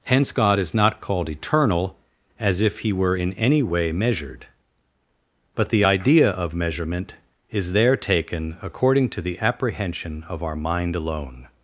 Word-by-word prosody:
Hence 135 +1 +3
God 100 -5 +3
is 90 -4 -2
not 110 0 +3
called 90 -5 -3
eternal, 95 - 0 0.4
as 100 -2 +1
if 110 -2 +1
He 110 -3 -1
were 95 -1 +1
in 90 0 -2
any 135 +9 +3
way 85 -6 0
measured; 80 - -3 1.1
but - - 0
the 105 -3 +3
idea 105 - +5
of 90 -4 -4
measurement 85 +1 -4 0.3
is 95 -4 -3
there 120 +6 +5
taken 80 -5 -2
according 130 0 +2
to - - -7
the 90 +1 -5
apprehension 95 -10 -3
of 85 - -8
our 80 -2 -4
mind 85 +3 -2
alone. 75 -7 -6
90 Hz, 155 wpm, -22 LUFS, 85-110 Hz, 1.1 s, idea